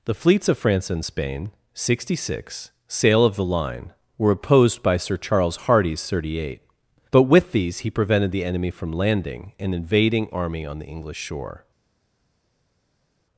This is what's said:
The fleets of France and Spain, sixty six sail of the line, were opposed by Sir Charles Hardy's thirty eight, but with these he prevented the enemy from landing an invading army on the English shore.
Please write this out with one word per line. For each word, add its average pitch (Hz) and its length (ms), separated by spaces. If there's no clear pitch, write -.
The 113 100
fleets 196 340
of 151 80
France 98 320
and 82 160
Spain, 71 480
sixty - 420
six - 560
sail 113 380
of 104 100
the 101 80
line, 80 480
were 107 140
opposed 120 500
by 90 140
Sir 90 220
Charles 90 500
Hardy's 90 420
thirty 80 300
eight, 71 220
but 131 120
with 156 280
these 92 280
he 110 120
prevented 101 400
the 92 140
enemy 90 260
from 82 220
landing 92 680
an 98 140
invading 107 580
army 82 340
on 73 140
the 78 60
English 78 320
shore. 60 480